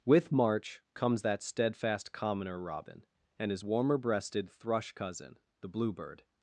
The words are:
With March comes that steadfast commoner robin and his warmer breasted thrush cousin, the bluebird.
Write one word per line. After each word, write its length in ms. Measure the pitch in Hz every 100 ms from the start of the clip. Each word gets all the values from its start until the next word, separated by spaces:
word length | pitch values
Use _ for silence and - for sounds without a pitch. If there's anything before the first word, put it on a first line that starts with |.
With 280 | - 160 -
March 500 | 135 117 107 - - _
comes 260 | - 123 117
that 220 | 110 104
steadfast 680 | - - 117 - 113 104 -
commoner 480 | - 107 98 95 90
robin 460 | 87 78 - - _ _ _ -
and 140 | 107
his 120 | 98
warmer 360 | 101 110 135 143
breasted 520 | 120 104 - 104 95
thrush 440 | _ 113 113 -
cousin, 440 | - 98 85 67 - _ _
the 80 | 95
bluebird. 560 | 104 117 90 73 69 _ _